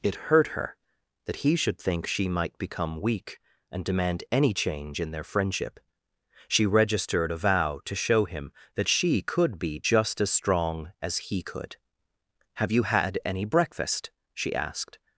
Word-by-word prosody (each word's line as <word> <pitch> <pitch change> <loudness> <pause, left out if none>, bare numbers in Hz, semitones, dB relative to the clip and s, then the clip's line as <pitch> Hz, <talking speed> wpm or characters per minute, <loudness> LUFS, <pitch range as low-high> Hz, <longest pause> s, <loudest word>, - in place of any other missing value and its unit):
It 100 - +1
hurt 160 -1 +5
her - - -5 0.5
that - - -5
he 145 +3 +3
should 170 - 0
think 85 -3 -2
she 100 - 0
might 85 -2 -2
become 80 -2 -5
weak 110 -3 -3 0.3
and 90 0 -6
demand 90 -2 -1
any 130 -1 +4
change 75 -5 -3
in 85 -2 -3
their 80 -1 -6
friendship. 100 +1 -2 0.7
She 110 - +5
registered 105 -5 +3
a 85 - -3
vow 80 -5 +2
to 100 - -5
show 110 +3 +3
him 75 -6 -9 0.2
that - - -1
she 175 -2 +4
could 170 - +1
be 80 -2 -5
just 110 -2 +3
as 100 -1 +2
strong 85 -4 +1
as - - -1
he 95 - -4
could. - - -10 0.8
"Have - - -1
you 120 +1 +4
had 95 - +2
any 95 +1 -2
breakfast?" 165 +11 0 0.2
she - - -3
asked. - - -4
95 Hz, 165 wpm, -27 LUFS, 85-110 Hz, 0.8 s, hurt